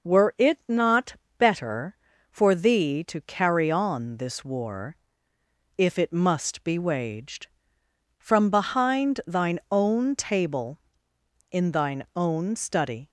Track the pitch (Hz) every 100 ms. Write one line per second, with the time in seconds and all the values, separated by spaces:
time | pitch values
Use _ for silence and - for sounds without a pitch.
0 | 170 190 208 - 262 311 - 233 233 233
1 | - - _ _ 233 196 120 107 156 _
2 | _ _ _ - 202 180 214 233 151 143
3 | 170 160 - - 180 170 156 165 202 135
4 | 117 113 127 - 135 131 113 98 113 -
5 | _ _ _ _ _ _ _ - 180 -
6 | 170 170 180 240 - - 170 170 175 139
7 | 117 107 143 - - _ _ _ _ _
8 | _ _ - 214 208 202 190 - 254 269
9 | 277 269 - 180 170 175 _ 202 202 226
10 | 254 277 - 196 170 143 117 151 _ _
11 | _ _ _ _ _ 180 180 156 143 135
12 | - 175 170 160 185 226 - 180 139 113
13 | 143